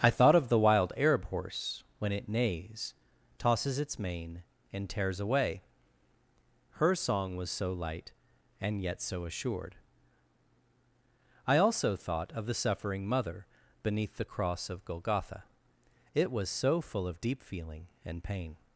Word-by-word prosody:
I 120 - +11
thought 125 +2 +9
of 155 -9 +6
the 120 - +6
wild 110 -4 +6
Arab - - +5
horse, - - -4 0.2
when 105 -1 -1
it 100 0 -3
neighs, 110 -2 -2 0.4
tosses 120 - +2
its 145 -2 -3
mane, 85 -3 -6 0.3
and 100 -1 -5
tears 95 -1 -1
away, 110 -2 +1 1.2
her 165 +5 +5
song 100 - 0
was 90 -1 -4
so 90 -2 -1
light 85 -2 -6 0.5
and 105 0 -2
yet 90 -1 -3
so 90 -2 -3
assured. 80 -1 -4 1.7
I 135 +3 +6
also 200 - +4
thought 85 -2 -4
of 110 -1 -5
the 120 - -1
suffering 95 -1 -1
mother 120 -3 -1 0.4
beneath 105 -1 -1
the - - -2
cross 90 +2 -3
of 90 +2 -8
Golgotha, 85 0 -3 0.7
it - - +3
was 100 -7 -1
so 135 - +3
full 100 - -4
of 85 -1 -8
deep 130 +3 -2
feeling 80 -2 -10 0.2
and 85 +1 -8
pain. 85 -4 -6
100 Hz, 145 wpm, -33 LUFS, 90-120 Hz, 1.7 s, I